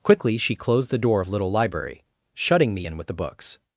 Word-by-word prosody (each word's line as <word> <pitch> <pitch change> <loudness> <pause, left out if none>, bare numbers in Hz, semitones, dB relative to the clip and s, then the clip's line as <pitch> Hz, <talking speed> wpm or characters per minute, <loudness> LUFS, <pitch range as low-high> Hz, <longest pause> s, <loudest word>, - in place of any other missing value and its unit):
Quickly 130 - +4
she 115 - 0
closed 125 +1 0
the 130 - 0
door 110 -4 +2
of 95 -1 -3
little 100 -2 -2
library, 110 +2 -2 0.3
shutting 155 - +3
me 90 -3 -6
in 80 -1 -9
with 85 - -11
the - - -6
books. - - -5
110 Hz, 225 wpm, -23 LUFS, 95-125 Hz, 0.3 s, Quickly